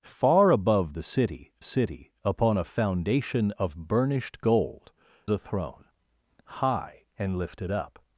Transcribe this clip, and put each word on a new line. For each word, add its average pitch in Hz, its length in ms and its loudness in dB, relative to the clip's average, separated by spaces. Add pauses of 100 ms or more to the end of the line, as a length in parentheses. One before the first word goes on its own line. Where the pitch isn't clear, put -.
Far 180 480 4
above 101 420 2
the 82 100 -8
city - 600 -2
city, - 500 -4 (120)
upon 104 340 2
a 87 60 -2
foundation 104 880 -2
of 87 240 -4
burnished 123 640 -2
gold, - 520 0 (380)
a 104 80 0
throne, - 460 -8 (600)
high - 580 -6 (160)
and 95 200 -4
lifted 90 320 -8
up. 92 340 -8 (140)